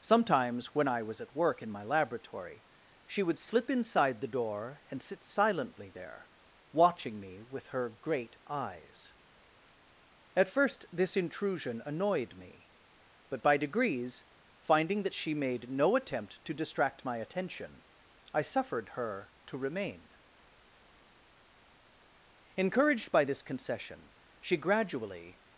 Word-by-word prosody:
Sometimes 125 - +4
when 150 -1 +3
I 120 -3 0
was 110 0 -6
at 130 - -12
work 170 +2 +1
in - - -9
my 100 -1 -9
laboratory 435 - -3 0.4
she 205 - -2
would 170 -4 0
slip 235 +3 +5
inside 225 - +3
the 135 - -5
door 115 +4 -5
and 135 -2 -7
sit 195 - +1
silently 205 - +2
there - - -15 0.4
watching 165 -8 +4
me 95 0 -15
with 130 +5 -11
her 120 -4 -5
great 125 -8 -4
eyes. - - -7 1.2
At 190 +1 +5
first 275 +5 +2
this 185 +3 +3
intrusion 170 - -2
annoyed 150 - -2
me, 90 -1 -20 0.6
but - - -7
by 145 0 +7
degrees, 145 - -1 0.4
finding 160 +6 +3
that 195 - -2
she 160 - +1
made 125 -4 -3
no 140 - +4
attempt 110 - -6
to 160 - -4
distract 155 -2 0
my 125 -3 -4
attention, 180 +11 -7 0.5
I - - +3
suffered 265 -1 0
her 105 -5 -7
to 140 - -9
remain. 140 +10 -5 2.5
Encouraged 230 +7 +3
by - - +6
this 140 0 +2
concession, 130 -4 -6 0.3
she 180 - +2
gradually 140 - -2
145 Hz, 130 wpm, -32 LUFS, 120-195 Hz, 2.5 s, by